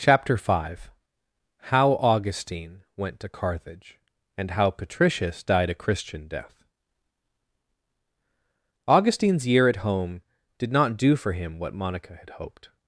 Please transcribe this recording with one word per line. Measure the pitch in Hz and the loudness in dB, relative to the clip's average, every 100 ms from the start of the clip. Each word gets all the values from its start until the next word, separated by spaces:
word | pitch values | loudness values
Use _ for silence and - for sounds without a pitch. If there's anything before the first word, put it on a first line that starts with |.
CHAPTER | - 135 - | 6 4 4
five | 117 - 90 73 - - _ _ _ _ _ _ _ | -2 0 0 -2 -12 -18 _ _ _ _ _ _ _
HOW | - 131 139 | -2 2 4
AUGUSTINE | 135 123 113 101 - - 85 82 95 _ - | 4 2 2 0 -8 -10 -12 -12 -20 _ -8
WENT | 95 - | -8 -8
TO | 90 | -16
CARTHAGE, | - 92 87 - 87 - _ _ _ _ | -4 -4 -4 -8 -20 -20 _ _ _ _
AND | - 95 | -8 -6
HOW | 90 98 | 0 0
PATRICIUS | - 92 - 170 - 87 - | 0 -14 0 2 2 -6 -6
DIED | - 92 87 | 0 2 2
A | |
CHRISTIAN | 87 - 95 - 78 80 | -2 -2 -4 -4 -14 -10
DEATH | 78 - _ _ _ _ _ _ _ _ _ _ _ _ _ _ _ _ _ _ _ _ _ _ _ - | -12 -12 _ _ _ _ _ _ _ _ _ _ _ _ _ _ _ _ _ _ _ _ _ _ _ 2
Augustine's | 160 214 - 208 175 123 | 4 4 0 0 0 4
year | 123 127 | 4 4
at | 107 | 2
home | 104 95 87 87 _ _ _ _ | -2 -2 -4 -10 _ _ _ _
did | 117 | -2
not | 139 135 110 | 0 0 2
do | 135 147 | 2 2
for | 104 | -2
him | 87 85 82 | -4 -8 -8
what | 85 | -10
Monica | 98 92 87 - | -6 -6 -6 -12
had | 87 - | -20 -20
hoped. | - 82 _ - _ | -14 -16 _ -20 _